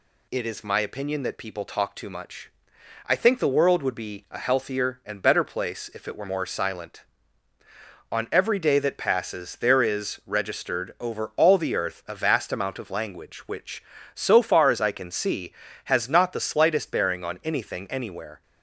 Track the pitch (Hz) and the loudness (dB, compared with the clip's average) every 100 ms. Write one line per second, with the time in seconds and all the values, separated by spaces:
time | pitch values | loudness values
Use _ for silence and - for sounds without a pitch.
0 | _ _ _ 127 113 107 104 101 107 131 | _ _ _ -4 -4 -6 -2 -2 -2 -6
1 | 143 147 123 - 113 104 101 - 101 - | -4 -4 -4 -6 -10 -8 -6 -2 -2 -4
2 | 104 90 90 - - _ _ _ - - | -10 -10 -12 -16 -18 _ _ _ -20 -18
3 | - 127 233 254 151 135 175 175 135 110 | -2 4 4 4 2 6 6 4 0 -4
4 | 107 101 _ - - 131 - 131 127 123 | -8 -8 _ -8 0 0 0 -2 -2 -4
5 | - 101 131 160 139 110 95 92 - - | -14 0 4 4 0 -2 -4 -4 -12 -10
6 | - - 98 95 92 - 95 92 85 - | -10 -8 -4 -4 -4 -2 -4 -4 -10 -16
7 | _ _ _ _ _ _ _ - - - | _ _ _ _ _ _ _ -20 -20 -20
8 | _ 113 113 160 190 202 156 143 139 - | _ -4 2 2 2 0 2 2 2 -2
9 | 110 92 - 92 87 - 120 131 113 104 | -2 -2 -2 -10 -10 -2 2 4 2 0
10 | 104 - - 101 104 - - 90 92 - | -4 -12 -4 -2 -2 -8 -6 -6 -6 -8
11 | 120 107 110 - 165 190 156 98 85 - | -6 -4 -6 4 6 6 2 -2 -2 -6
12 | - 101 101 117 - 120 98 95 110 98 | -14 -2 2 2 0 -4 -4 -6 -6 -4
13 | 110 87 78 - - 98 - - _ - | -4 -8 -14 -16 -8 -8 -8 -16 _ -20
14 | - - - 226 220 170 143 120 107 98 | -20 -6 6 6 8 4 6 4 0 -2
15 | 90 - 196 120 87 - - - - 127 | -10 -4 -2 -4 -6 -16 -20 -20 0 0
16 | 113 160 180 - - 151 160 151 - 110 | 4 4 4 -2 -2 2 2 2 -2 0
17 | 98 90 87 87 156 156 104 90 98 135 | 0 0 -4 -4 -4 -4 -4 -10 -6 -6
18 | 117 85 80 73 _ _ | -6 -8 -12 -16 _ _